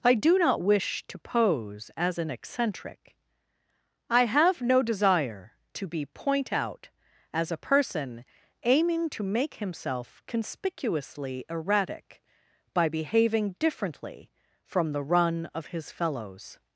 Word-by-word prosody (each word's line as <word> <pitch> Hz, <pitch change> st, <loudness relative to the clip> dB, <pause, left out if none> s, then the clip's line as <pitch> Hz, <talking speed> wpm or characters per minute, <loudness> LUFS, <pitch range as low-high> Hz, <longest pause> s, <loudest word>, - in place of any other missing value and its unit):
I 245 Hz, 0 st, +7 dB
do 330 Hz, -, +5 dB
not 345 Hz, -, +4 dB
wish 205 Hz, +1 st, +2 dB
to 185 Hz, -, -11 dB
pose 125 Hz, -, 0 dB
as 175 Hz, +1 st, 0 dB
an 165 Hz, -2 st, -2 dB
eccentric. 215 Hz, -, -5 dB, 0.9 s
I 245 Hz, +1 st, +6 dB
have 300 Hz, -, +4 dB
no 255 Hz, +1 st, +5 dB
desire 175 Hz, -, +1 dB, 0.2 s
to 195 Hz, -, -5 dB
be 160 Hz, -3 st, -4 dB
point 275 Hz, -, -2 dB
out -, -, -3 dB, 0.4 s
as 165 Hz, +1 st, -1 dB
a 165 Hz, -, -2 dB
person 150 Hz, -, 0 dB, 0.4 s
aiming 330 Hz, +6 st, +3 dB
to 215 Hz, -, -6 dB
make 230 Hz, +10 st, -1 dB
himself 145 Hz, -, -6 dB
conspicuously 165 Hz, -, -4 dB
erratic 190 Hz, +4 st, -1 dB, 0.5 s
by 170 Hz, -3 st, +3 dB
behaving 210 Hz, +5 st, +1 dB
differently 320 Hz, -1 st, -3 dB, 0.3 s
from 170 Hz, -5 st, -1 dB
the 145 Hz, -1 st, -2 dB
run 170 Hz, +1 st, +2 dB
of 165 Hz, -1 st, -6 dB
his 165 Hz, -4 st, -7 dB
fellows. 115 Hz, -, -5 dB
185 Hz, 125 wpm, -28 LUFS, 155-240 Hz, 0.9 s, I